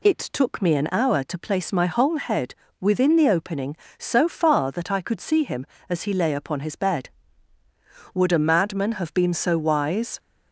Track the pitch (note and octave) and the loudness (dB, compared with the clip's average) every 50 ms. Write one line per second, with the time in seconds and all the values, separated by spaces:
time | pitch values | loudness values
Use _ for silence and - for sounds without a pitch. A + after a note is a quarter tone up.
0 | - G#3 - - - - - - C#4 - - - G3 F3 D#3 C#3+ C#3+ - - G3 | 4 4 2 2 -6 -12 -2 0 0 0 0 0 2 2 2 2 0 0 0 0
1 | B3+ C4+ G3 C#3+ C3 - - E3+ - - G3+ F#3 F3 - - F3+ F3 F3 D#3+ A#3 | 2 2 0 0 -2 -4 -8 -10 -4 -4 -4 -4 -2 -2 0 0 0 0 2 2
2 | B3+ D4+ E4+ D4 - - G#3+ E3 B2+ - - _ _ _ _ _ F3+ G3+ G#3+ F3+ | 0 2 0 -4 -2 -2 -2 -2 -2 -4 -8 _ _ _ _ _ 0 0 2 4
3 | B3+ D4 E4 E4 D#4 C4 F#3+ E3 _ - F3 C#3 C3 C3+ D#3 _ - - - _ | 4 4 4 4 4 4 2 0 _ -4 -6 -4 -4 -6 -8 _ -16 -20 -20 _
4 | - - - A#3 D4+ E4+ - - - E4 C#4 F3 C3+ C3+ C3+ F3 E3+ - G3+ G3 | -10 0 0 2 2 2 0 0 2 2 4 2 0 -2 -4 -6 -4 -4 -4 -4
5 | F3 - A3+ - - - D#4 D#4+ C#4+ - C3 B2 C#3 _ _ _ - _ F3+ E3+ | -2 -4 -6 -6 -2 -2 0 0 0 -2 -4 -6 -6 _ _ _ -6 _ -6 -4
6 | - G#3 G3 F#3 F3 D#3 C#3+ C#3+ - - D#3 C#3 C#3+ D#3 - _ G3 G3 F3+ C3 | -2 -2 0 0 0 0 0 -2 -4 -4 -4 -4 -4 -6 -6 _ -2 0 0 -2
7 | - - _ _ _ _ _ _ _ _ _ _ _ _ _ _ _ _ - - | -6 -10 _ _ _ _ _ _ _ _ _ _ _ _ _ _ _ _ -20 -20
8 | - - _ F#3 F3+ F3 F3+ D#3 D3+ D#3+ D#3+ E3+ G3 G3+ G3 G3 G3 A3 A3 - | -20 -8 _ 0 2 2 4 2 4 4 4 2 2 0 -2 -2 -2 -2 -2 -4
9 | F#3 - _ F#3 F3+ F3 F3 - - F3+ E3+ E3 D3+ D#3 D3+ D3+ C#3+ D3 F3+ G#3+ | -6 -2 _ 0 2 2 0 -2 0 0 0 0 2 0 0 2 0 -2 -2 -4
10 | A#3 - - - _ _ _ _ _ _ | -4 -6 -10 -16 _ _ _ _ _ _